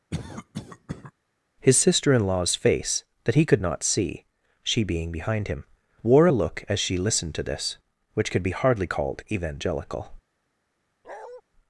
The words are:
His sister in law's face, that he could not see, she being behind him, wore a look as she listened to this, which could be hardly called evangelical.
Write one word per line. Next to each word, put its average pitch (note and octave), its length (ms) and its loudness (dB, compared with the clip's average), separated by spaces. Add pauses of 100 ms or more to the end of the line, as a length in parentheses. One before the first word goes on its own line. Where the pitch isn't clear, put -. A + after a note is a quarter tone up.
(1600)
His C3 160 6
sister - 360 4
in A2+ 120 4
law's F#2 300 0
face, - 480 0 (220)
that A#2 100 0
he D#3 100 6
could A#2+ 160 4
not E2+ 220 -4
see, - 420 -2 (380)
she - 220 0
being E2+ 260 -4
behind G#2 380 -4
him, C#2+ 160 -6 (400)
wore C#3+ 240 8
a F3+ 40 6
look F#2+ 380 0
as G2+ 120 0
she F#2 180 -2
listened E2+ 380 -2
to - 80 -4
this, - 340 -6 (360)
which A2 160 -2
could F#2+ 140 0
be F#2 80 0
hardly A2 340 2
called C#2+ 360 -4 (100)
evangelical. D#2+ 800 -6 (1600)